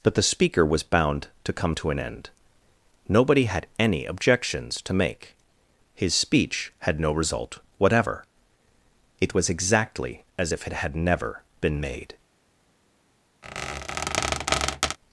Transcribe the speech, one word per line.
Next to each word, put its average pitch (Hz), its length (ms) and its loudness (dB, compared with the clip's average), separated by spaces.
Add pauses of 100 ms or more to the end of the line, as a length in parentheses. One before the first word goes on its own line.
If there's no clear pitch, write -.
But 107 120 2
the 104 80 4
speaker - 420 2
was 78 180 0
bound 73 440 0 (160)
to - 100 -4
come 82 220 -2
to 80 160 -2
an 69 100 -2
end; - 300 -10 (800)
nobody 131 380 4
had 92 200 -4 (120)
any 101 280 2
objections - 760 0
to - 120 -4
make; 87 400 -2 (600)
his - 200 -2
speech - 680 0
had 80 180 -2
no 78 140 0
result 76 460 -4 (180)
whatever; 98 500 2 (920)
it - 160 0
was 92 160 2
exactly 90 720 -2 (160)
as 82 160 -2
if - 160 -4
it - 60 -8
had 78 240 -4
never 80 460 0 (180)
been 78 180 0
made. - 360 -8 (3000)